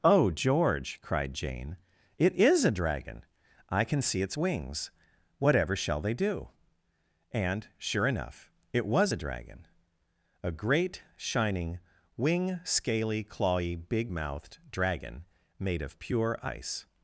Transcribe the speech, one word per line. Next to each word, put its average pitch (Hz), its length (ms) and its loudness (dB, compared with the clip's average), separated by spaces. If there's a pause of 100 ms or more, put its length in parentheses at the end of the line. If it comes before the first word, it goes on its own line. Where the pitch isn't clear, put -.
"Oh, 160 280 8
George," 131 680 0
cried 71 320 -2
Jane, 67 440 -6 (400)
"it 151 180 4
is 269 300 6
a 151 60 6
dragon; 73 540 -2 (440)
I 101 140 2
can 143 180 0
see 95 200 0
its 98 160 -2
wings. 113 560 -4 (460)
Whatever 101 380 4
shall 76 260 -2
they 107 120 -2
do?" 143 360 -4 (840)
And, 98 360 -2 (100)
sure 110 300 0
enough, 76 420 -6 (220)
it 117 140 0
was 151 280 2
a 110 60 0
dragon 60 500 -8 (760)
a 90 80 -2
great, 143 520 -2 (140)
shining, 92 600 -2 (360)
wing, 175 480 0
scaly, 110 600 -2
clawy, 90 520 0
big 110 380 -4
mouthed 76 480 -6 (120)
dragon 82 540 -2 (340)
made 90 220 0
of 71 180 -8
pure 113 440 -2
ice. - 420 -8 (180)